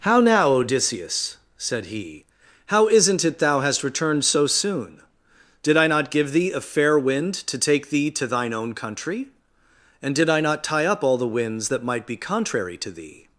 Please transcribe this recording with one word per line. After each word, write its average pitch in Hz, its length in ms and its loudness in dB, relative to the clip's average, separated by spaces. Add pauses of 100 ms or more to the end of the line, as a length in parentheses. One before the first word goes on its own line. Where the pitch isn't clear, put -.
"How 233 180 4
now, 214 340 6
Odysseus?" 120 840 -2 (220)
said 113 260 -6
he. 87 400 -12 (420)
"How 214 200 4
isn't 196 360 4
it 165 140 0
thou 147 220 2
hast 139 240 0
returned 147 420 -2
so 147 220 2
soon? 131 520 -4 (640)
Did 151 160 2
I 160 80 6
not 151 240 0
give 147 220 0
thee 175 200 0
a 156 80 -4
fair 151 380 2
wind 139 380 0
to - 240 -8
take 147 320 0
thee 147 200 0
to 147 140 -2
thine 123 260 -4
own 113 220 -6
country, 156 540 -8 (760)
and 139 140 -4
did 160 120 2
I 156 140 2
not 151 220 -2
tie 156 220 0
up 196 180 0
all 131 160 2
the 123 80 -2
winds 110 420 -4
that 120 160 -2
might 120 220 -4
be 117 100 -8
contrary 117 600 -4
to - 120 -10
thee?"' 80 380 -18 (120)